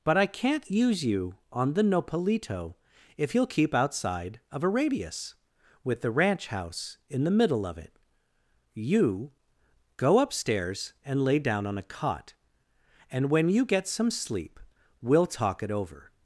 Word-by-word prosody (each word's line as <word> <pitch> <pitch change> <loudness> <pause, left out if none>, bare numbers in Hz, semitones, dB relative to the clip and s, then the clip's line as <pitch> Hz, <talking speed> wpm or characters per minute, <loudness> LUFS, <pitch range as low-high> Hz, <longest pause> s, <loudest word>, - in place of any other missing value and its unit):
But 155 +2 +4
I 200 - +7
can't 255 +9 -1
use 215 - +2
you 95 -5 -1 0.2
on 130 +3 0
the 210 - +3
Nopalito 170 - 0 0.4
if 150 +8 -2
you'll 250 +1 +4
keep 155 -5 +1
outside 110 -7 -1
of - - -7
a - - +4
radius 270 +6 -2 0.5
with 120 -2 -2
the 120 - -1
ranch 185 - +3
house 90 -6 -7
in 130 - -1
the 165 - +2
middle 215 - +4
of 85 -2 -8
it. 80 -1 -18 0.7
You 125 - +1 0.7
go - - +6
upstairs 105 - -1
and 135 0 0
lay 135 +3 +4
down 105 -8 -1
on 100 0 -4
a 100 - -7
cot, - - -5 0.8
and 130 +2 0
when 160 +2 +4
you 235 +8 +4
get 190 -5 +1
some 220 +5 +1
sleep 230 - -5 0.4
we'll 155 +8 +5
talk 110 - -3
it 105 - -5
over. 90 -9 -6
145 Hz, 160 wpm, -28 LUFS, -, 0.8 s, I